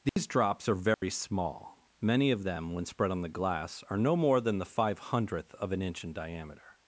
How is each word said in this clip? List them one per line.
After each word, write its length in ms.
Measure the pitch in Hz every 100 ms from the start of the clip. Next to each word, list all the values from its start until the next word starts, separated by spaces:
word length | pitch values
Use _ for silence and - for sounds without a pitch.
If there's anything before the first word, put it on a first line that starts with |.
These 220 | - 196
drops 420 | - 131 104 101 -
are 60 |
very 380 | 95 92 110 92
small; 640 | - - 98 85 - - - _ _
many 300 | 110 123 139
of 140 | 113
them 280 | 95 82 82
when 140 | 87
spread 260 | 87 - 101
on 100 | 92
the 60 | 85
glass 560 | 87 92 82 80 - -
are 80 | 98
no 180 | 123
more 240 | 175 151 131
than 200 | 113 101
the 60 |
five 340 | 90 - 110 95
hundredth 540 | - 123 107 85 -
of 180 | - 98
an 80 | 92
inch 240 | 92 85
in 80 | 85
diameter. 640 | 78 80 85 78 - - -